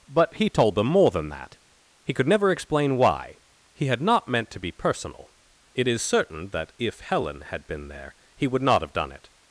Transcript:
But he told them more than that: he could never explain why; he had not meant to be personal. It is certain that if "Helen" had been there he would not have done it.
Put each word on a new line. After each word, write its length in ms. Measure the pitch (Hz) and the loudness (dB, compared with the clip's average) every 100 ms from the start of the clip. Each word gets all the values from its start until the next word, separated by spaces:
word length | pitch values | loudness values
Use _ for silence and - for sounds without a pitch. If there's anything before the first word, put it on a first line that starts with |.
| - | -2
But 280 | 143 165 | 0 0
he 140 | - 214 | 2 0
told 260 | - 113 | 4 2
them 120 | 92 113 | 4 2
more 240 | 190 151 | 4 4
than 180 | 90 76 | 4 -6
that: 280 | 69 65 - _ _ _ _ | -10 -16 -20 _ _ _ _
he 100 | - | -8
could 140 | 131 131 | -2 2
never 240 | 208 196 | 2 2
explain 460 | 175 - 151 143 127 | 0 -2 0 0 4
why; 400 | 117 69 62 - _ _ _ | 4 2 -8 -18 _ _ _
he 140 | _ 139 | _ -2
had 140 | 120 | 0
not 260 | 180 233 - | 2 0 2
meant 240 | 120 110 | -2 -2
to 80 | - | -8
be 120 | 90 | -10
personal. 600 | - 170 - 80 - - _ _ _ _ | -4 -4 -4 -8 -14 -20 _ _ _ _
It 140 | - 127 | -2 -2
is 140 | 117 | 0
certain 480 | - 233 - 80 95 | 0 0 0 -8 -6
that 240 | 85 80 - | -6 -6 -4
if 220 | 113 - | -6 -6
"Helen" 420 | - 180 80 71 | -4 -4 -4 -8
had 260 | - 82 - | -12 -12 -10
been 200 | 78 71 | -10 -10
there 280 | 71 69 _ _ | -16 -18 _ _
he 120 | - 139 | -6 -2
would 140 | 127 | 0
not 200 | 135 107 | 2 2
have 120 | 78 | 2
done 180 | 87 73 | -4 -6
it. 180 | 69 - _ _ | -10 -20 _ _